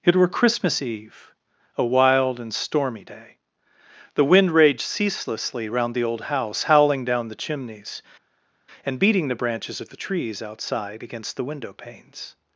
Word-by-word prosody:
It 175 - +5
were 185 -1 +6
Christmas 220 -4 +2
eve, 110 -4 -9 0.5
a - - +1
wild 130 0 +4
and 115 -2 -9
stormy 130 -3 -2
day. - - -19 0.8
The 145 - +4
wind 185 +5 +7
raged 155 -7 +5
ceaselessly 120 - -3
round 120 +1 -1
the 120 -1 -1
old 115 -1 -3
house, 130 -7 -2
howling 145 -4 +5
down 120 -1 -1
the 110 - -11
chimneys, 120 -9 -8 0.8
and 130 -2 -4
beating 195 -9 +3
the 125 - -1
branches 120 -1 -4
of - - -10
the - - -18
trees 115 - -5
outside 110 0 -7
against 115 -2 -9
the - - -3
window 145 -4 -8
panes. - - -15
125 Hz, 160 wpm, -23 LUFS, 115-150 Hz, 0.8 s, wind